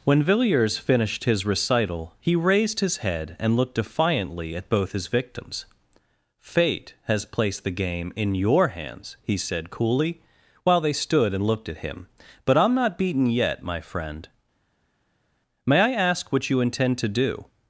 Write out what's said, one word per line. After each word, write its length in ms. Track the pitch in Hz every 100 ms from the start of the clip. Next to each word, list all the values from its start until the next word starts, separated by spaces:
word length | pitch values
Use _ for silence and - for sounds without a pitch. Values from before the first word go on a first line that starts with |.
When 200 | - 143
Villiers 560 | 151 214 247 143 110 -
finished 460 | - 127 110 -
his 200 | - 107
recital 680 | 101 98 - 120 98 85 82 _
he 160 | -
raised 440 | 170 175 202 220 -
his 180 | 185 -
head 380 | 101 82 80 85
and 180 | 110
looked 200 | 117 127
defiantly 800 | - 107 - 165 139 87 85 82
at 120 | 82 -
both 260 | 107 95
his 120 | 101
victims. 640 | - 120 - - - - - _ _ _ _ _ _ _
'Fate 560 | - - 170 101 - -
has 200 | - 107
placed 400 | - - 107 -
the 140 | 101 90
game 340 | 92 85 87
in 180 | 110 104
your 360 | 95 101 151 165
hands,' 460 | 90 69 58 - -
he 160 | - 98
said 320 | - 87 80
coolly, 540 | - 113 127 160 165 _ _ _ _
while 180 | 180 175
they 120 | 156
stood 420 | 143 - 156 107
and 100 | 95
looked 240 | 104 110 -
at 160 | 78
him; 220 | 78 - 90 _ - -
'but 120 | - 135
I'm 160 | 208
not 240 | 254 240 175
beaten 300 | 190 135 123
yet, 340 | 120 95 -
my 180 | 85 85
friend. 480 | - 90 78 78 - _ _ _ _ _ _ _ _ _ _ _ _ _ -
May 160 | 151
I 80 | 226
ask 420 | 247 180 175 -
what 160 | 135 -
you 140 | 131
intend 340 | 123 - 127 123
to 100 | 110
do? 340 | 104 127 71 - _